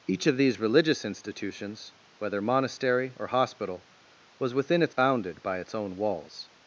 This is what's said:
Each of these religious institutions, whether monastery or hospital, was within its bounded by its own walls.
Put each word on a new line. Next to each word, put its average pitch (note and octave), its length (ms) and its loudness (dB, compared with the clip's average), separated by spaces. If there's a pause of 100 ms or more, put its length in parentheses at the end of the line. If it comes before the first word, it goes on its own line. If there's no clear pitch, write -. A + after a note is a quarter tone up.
Each F3+ 200 0
of C3+ 100 2
these B2+ 220 4
religious C#3 460 4
institutions, G#2 880 -8 (240)
whether G2+ 240 -2
monastery B2+ 760 0
or G#2+ 120 -8
hospital, G#2+ 560 -2 (540)
was B2+ 160 -2
within E3 280 2
its - 140 0
bounded A#2 480 0
by F#2 160 -2
its F2 160 -10
own G2+ 220 -6
walls. F2+ 520 -4 (180)